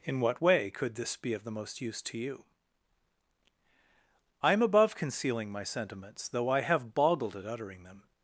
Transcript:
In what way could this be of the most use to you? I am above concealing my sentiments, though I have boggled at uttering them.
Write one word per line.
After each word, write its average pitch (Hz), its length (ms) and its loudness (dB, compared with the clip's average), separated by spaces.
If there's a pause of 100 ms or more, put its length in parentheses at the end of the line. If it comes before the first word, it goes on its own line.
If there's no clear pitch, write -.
In 135 160 -2
what 120 220 0
way 160 300 4
could 117 240 -4
this 117 220 -6
be 120 180 -4
of 104 100 -4
the 113 80 -8
most 107 300 -8
use 113 220 -6
to - 140 -8
you? 127 260 -8 (2000)
I 160 120 6
am 214 80 4
above 214 340 6
concealing 120 560 -2
my 101 120 -6
sentiments, 101 640 -8
though 123 180 -2
I 131 140 2
have 127 320 0
boggled 139 420 2
at 95 100 -8
uttering 101 380 -10
them. 95 200 -20 (200)